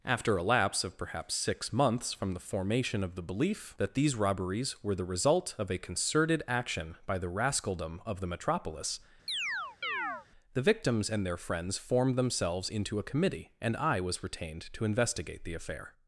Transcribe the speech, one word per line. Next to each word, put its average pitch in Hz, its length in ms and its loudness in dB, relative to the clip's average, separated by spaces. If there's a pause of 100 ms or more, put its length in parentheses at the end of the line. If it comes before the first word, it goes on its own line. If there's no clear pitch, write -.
After 117 320 2
a 85 80 0
lapse 101 400 4
of 95 140 -6
perhaps - 380 -6
six - 360 -2
months 123 400 2
from 95 200 -2
the 90 80 -4
formation 104 640 0
of 90 120 -4
the 92 60 -6
belief 104 560 -2
that 101 160 0
these 139 220 4
robberies 98 680 0
were 101 120 2
the 90 100 -2
result 139 540 4
of 98 100 -2
a 95 80 0
concerted 160 720 2
action 101 480 -2 (100)
by 95 140 0
the 90 100 -2
rascaldom 90 720 0
of 101 160 -4
the 92 80 -2
metropolis, 87 720 -2 (1500)
the 127 80 0
victims 131 480 2
and 107 140 0
their 87 140 -2
friends 87 400 -2
formed 123 380 2
themselves 95 520 0
into 104 300 -2
a 98 60 -2
committee, 151 560 -2
and 113 160 0
I 135 240 0
was 90 240 -2
retained 82 480 -8
to - 120 -4
investigate 101 600 0
the 85 100 -6
affair. - 400 -8 (140)